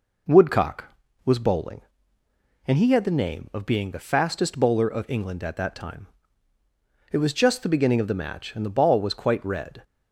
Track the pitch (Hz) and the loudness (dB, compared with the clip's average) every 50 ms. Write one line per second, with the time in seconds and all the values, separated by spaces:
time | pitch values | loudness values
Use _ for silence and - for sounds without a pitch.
0 | _ _ _ _ _ - 147 185 180 151 - 110 80 76 - - - - _ _ | _ _ _ _ _ 6 8 8 8 8 2 0 0 0 -6 -16 -20 -20 _ _
1 | _ _ _ _ _ 127 127 120 117 117 92 80 - - - - _ _ _ _ | _ _ _ _ _ 0 0 2 2 -2 -2 -2 -4 -8 -14 -16 _ _ _ _
2 | _ _ _ _ _ _ _ _ _ _ _ _ _ - 131 147 220 247 262 240 | _ _ _ _ _ _ _ _ _ _ _ _ _ 0 2 2 4 4 2 2
3 | 202 208 170 147 98 85 78 87 - - - 107 98 - 120 104 101 95 87 - | 2 0 0 0 -2 -2 -6 -10 -12 -10 -10 -10 -2 -2 -2 -2 -2 -6 -10 -12
4 | - - - 139 160 165 - - 185 165 - 131 127 120 120 110 113 110 - 113 | -6 -2 0 0 0 -2 -2 -4 -4 -4 0 0 2 2 2 2 0 0 -2 -6
5 | 107 - 131 110 95 92 92 87 87 82 80 - 90 - - - - 82 - - | -6 -4 -4 -4 -4 -6 -8 -6 -8 -8 -6 -6 -6 -6 -6 -8 -12 -12 -12 -14
6 | 101 - _ _ _ _ _ _ _ _ _ _ _ _ _ _ _ _ _ _ | -18 -20 _ _ _ _ _ _ _ _ _ _ _ _ _ _ _ _ _ _
7 | _ _ - 151 151 147 143 - 247 254 247 - - 185 165 147 135 127 123 117 | _ _ -2 0 0 0 2 4 2 2 2 0 -2 -2 0 2 4 4 4 2
8 | 107 101 104 92 78 76 - - - - - 113 107 104 101 135 143 170 135 107 | 0 -2 -4 -4 -4 -8 -10 -12 -14 -12 -8 -6 -6 -2 0 2 4 4 4 2
9 | 98 101 - - - 120 120 - - 98 95 82 - - - - - _ _ _ | 0 -4 -6 -2 0 0 0 0 -2 -4 -6 -6 -6 -10 -14 -20 -20 _ _ _
10 | _ _ | _ _